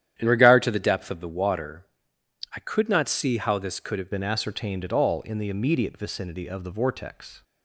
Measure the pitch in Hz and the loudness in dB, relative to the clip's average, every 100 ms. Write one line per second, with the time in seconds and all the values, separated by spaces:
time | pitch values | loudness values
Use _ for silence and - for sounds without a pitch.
0 | _ _ 117 117 123 127 120 104 104 95 | _ _ 2 8 10 8 6 0 2 0
1 | - 87 85 85 98 87 76 80 _ _ | -2 -8 -6 -2 0 0 -4 -14 _ _
2 | _ _ _ _ - - - - 220 185 | _ _ _ _ -16 -14 -4 -2 2 2
3 | 143 - 139 117 113 104 95 - - 101 | 2 -2 -2 0 0 -2 -2 -8 -6 -6
4 | 92 101 98 110 - - 107 95 90 120 | -4 -4 -2 -2 -4 -6 -6 -6 -2 0
5 | 127 82 - 107 104 98 127 156 85 - | 0 -2 -4 -6 -4 -2 0 0 -2 -4
6 | 104 - 90 85 82 95 90 101 127 - | -10 -8 -8 -8 -8 -8 -8 -2 -4 -4
7 | - - - - _ _ | -14 -14 -20 -20 _ _